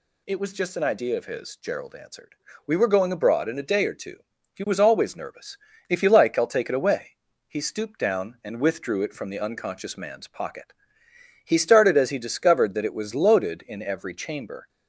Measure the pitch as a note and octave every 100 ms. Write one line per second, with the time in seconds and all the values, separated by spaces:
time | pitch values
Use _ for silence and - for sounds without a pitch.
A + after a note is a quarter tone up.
0 | _ _ - F#3+ G3 G3 F3+ F3+ C#3+ G#2+
1 | B2 A2 - D#2 - - - D2+ C#2 -
2 | - - - _ - - - E3+ A3+ G3
3 | F#3 F3 A#2+ D#2+ F#2+ C3+ C#3 G3+ D3 -
4 | - - _ _ _ - G3+ F#3+ G#3 A3
5 | G#2+ E2+ C#2+ - - - _ _ _ F3
6 | G3 G#3+ A#2 - A#2 C3+ A#2 C3 F3+ F#3
7 | - _ _ _ _ D3 - - A3 _
8 | G#2 F#2+ G2 B2 G#2 A#2 D3 D#3+ - G2+
9 | G2+ - G2+ G2 G#2+ A2+ G#2 F2+ G2+ -
10 | D#2+ C2+ - - F#2+ - - _ _ _
11 | _ _ _ _ _ E3 - A3 G3+ D3
12 | E3+ C#3 A2+ - F3 D3+ G#2+ G2+ G#2 A2
13 | G#2 A#2+ F#3 A3+ G#2 E2 - G2+ G2 F#2+
14 | F#2+ F2 - D3+ A2+ C2 - _